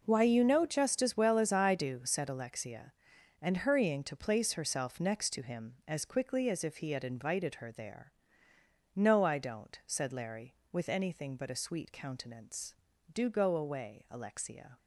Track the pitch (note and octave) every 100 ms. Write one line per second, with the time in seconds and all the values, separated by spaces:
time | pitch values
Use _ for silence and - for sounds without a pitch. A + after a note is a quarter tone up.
0 | - A3 A#3 A#3 B3 D4 E4 - C#4 -
1 | B3+ - A3 A3 G#3+ G3 G3 F#3 C#3+ B2+
2 | B2 - C#3 C3 B2 - B2+ A2+ B2 _
3 | _ - _ _ D#3+ F#3 C4+ C#4+ F#3+ C#3+
4 | C#3 C#3+ - G#3+ A3 - D3+ C3+ B2+ -
5 | F3 G#3 - - B2 A#2+ A2+ B2+ - D#3
6 | - B3+ B3+ C4 B3+ F#3 D#3+ - D#3 C#3
7 | B2+ B2 C#3+ F#3 E3 - A#2 A2+ G#2+ -
8 | - _ _ _ _ _ _ _ _ F#3
9 | G#3 G#3+ F3 D3 B2+ A2 - - - -
10 | C#3 B2+ A2+ A2+ B2+ _ _ F3 - F#3
11 | F#3+ - C#3+ C3 C3 B2+ - E3 - -
12 | C#3 C3 A#2+ A#2 G#2+ - - _ _ _
13 | - - B3 G#3 F#3+ E3 D3 C#3 A2 G2+
14 | _ B2 G#2 - - A#2+ B2 B2+